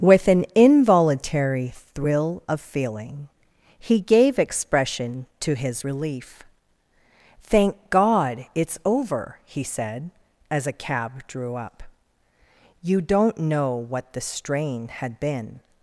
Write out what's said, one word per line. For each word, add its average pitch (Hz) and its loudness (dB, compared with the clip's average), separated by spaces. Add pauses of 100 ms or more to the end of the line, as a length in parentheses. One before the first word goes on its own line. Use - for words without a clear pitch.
With 185 6
an 180 4 (100)
involuntary 160 4 (180)
thrill 151 -2
of 151 -4
feeling 127 -8 (500)
he 226 0
gave 233 4
expression 127 -4 (140)
to 156 -2
his 123 -6
relief. 139 -8 (960)
"Thank 202 2 (160)
God, 185 0
it's - -4
over!" 208 -4
he - -8
said, 120 -8 (380)
as 147 -4
a 127 -6
cab 127 -6
drew 123 -8
up. - -12 (1000)
"You 185 0
don't 202 2
know 147 0
what 120 -8
the 127 -8
strain 139 -6
had 117 -10
been." 131 -6 (240)